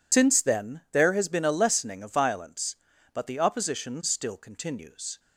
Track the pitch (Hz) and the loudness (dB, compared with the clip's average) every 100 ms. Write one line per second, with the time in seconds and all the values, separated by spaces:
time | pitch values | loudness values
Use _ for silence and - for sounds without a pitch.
0 | _ 254 262 - - 107 104 147 _ 143 | _ 4 6 4 2 0 -2 -12 _ 4
1 | 160 196 180 170 156 156 226 - 113 95 | 4 4 -2 0 0 2 2 2 -2 -10
2 | 104 143 135 98 82 - - - _ _ | -2 2 2 0 -8 -8 -8 -8 _ _
3 | _ - - 131 180 - 190 131 127 135 | _ -8 -6 0 0 0 -4 -4 -6 -6
4 | - - 123 98 - 104 170 123 78 - | -4 -4 -4 -8 -16 -10 -8 -8 -10 -12
5 | - - _ | -12 -12 _